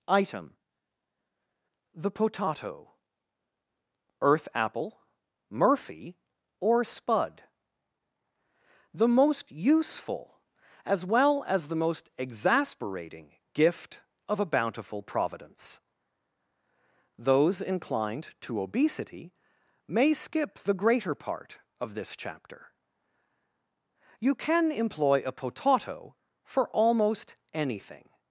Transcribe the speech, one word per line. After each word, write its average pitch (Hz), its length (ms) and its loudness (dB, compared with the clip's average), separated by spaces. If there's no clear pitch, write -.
Item, 170 500 0
the 170 160 -4
POTATO, 180 800 -4
earth 147 360 4
apple, 120 440 -2
murphy, 135 720 -2
or 233 240 2
spud; 147 600 -2
the 196 160 2
most 269 440 4
useful, 170 920 -2
as 185 200 -2
well 277 400 2
as 170 220 -2
the 165 80 -4
most 165 420 -2
exasperating 107 1160 -2
gift - 480 0
of 202 120 -4
a 202 60 0
bountiful 113 580 -4
Providence. 87 800 -6
Those 143 460 4
inclined 135 800 -4
to 113 180 -4
obesity 113 720 -2
may 254 260 2
skip - 440 -4
the - 160 -2
greater 202 400 0
part - 460 -8
of 110 140 -6
this 104 220 -8
chapter. - 580 -14
You 262 140 2
can 330 380 2
employ 151 520 2
a 131 80 -4
potato 123 840 -2
for - 260 0
almost 220 680 0
anything. 120 560 -6